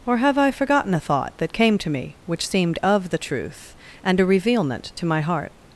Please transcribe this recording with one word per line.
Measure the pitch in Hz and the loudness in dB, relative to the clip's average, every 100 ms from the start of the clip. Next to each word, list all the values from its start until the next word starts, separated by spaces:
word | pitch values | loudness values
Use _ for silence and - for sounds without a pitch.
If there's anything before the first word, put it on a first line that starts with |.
Or | - 240 | -2 2
have | 277 277 | 2 2
I | 277 | 0
forgotten | 262 277 285 196 | 0 0 2 2
a | 175 | -2
thought | - 143 123 - | 0 -2 -2 -6
that | 165 | -6
came | - 226 208 | 2 2 2
to | 175 | -2
me, | 139 147 - | -4 -6 -12
which | - 170 - | -8 -6 -2
seemed | 190 175 165 | 0 0 0
of | 190 208 180 | 2 2 0
the | 160 | -6
truth, | - 131 76 - - - - - | -4 -6 -6 -12 -20 -20 -20 -6
and | 190 185 | 0 2
a | |
revealment | 185 196 202 240 147 117 - | 4 4 4 2 0 -4 -10
to | - | -6
my | 170 156 | -2 0
heart? | 151 165 - - - | 0 -2 -6 -14 -20